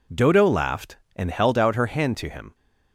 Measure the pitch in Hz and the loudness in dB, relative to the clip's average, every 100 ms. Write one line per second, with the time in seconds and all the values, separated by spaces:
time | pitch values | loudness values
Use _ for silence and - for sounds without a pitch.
0 | _ 82 127 185 160 95 69 69 - - | _ 0 4 6 4 2 -2 -6 -10 -20
1 | _ - 90 - 113 120 113 113 117 147 | _ -8 -6 0 0 2 0 0 -4 -2
2 | 143 110 76 67 52 _ _ _ _ | -4 -4 -8 -14 -18 _ _ _ _